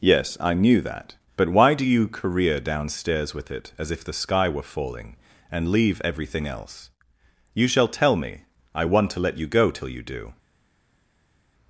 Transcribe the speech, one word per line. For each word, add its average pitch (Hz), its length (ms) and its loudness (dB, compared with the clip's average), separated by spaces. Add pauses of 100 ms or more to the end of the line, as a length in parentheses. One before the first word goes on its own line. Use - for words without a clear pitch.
"Yes, 80 360 4
I 87 160 0
knew 101 260 4
that; 53 320 -10 (240)
but 90 120 2
why 117 260 6
do 135 100 -4
you 120 220 4
career 90 520 0
downstairs 76 760 -4
with 71 160 -10
it 60 260 -10
as 80 140 -6
if 82 120 -6
the 76 100 -10
sky 95 360 0
were 73 140 -4
falling, 60 520 -8 (360)
and 85 180 -2
leave 104 340 2
everything 76 440 -4
else? 57 420 -12 (640)
You 117 140 2
shall 123 200 4
tell 139 280 2
me! 60 260 -8 (320)
I 80 100 -2
want 95 260 4
to - 100 -8
let 87 160 0
you 78 100 -4
go 107 240 4
till 67 200 -10
you 62 120 -12
do." 58 300 -12 (1400)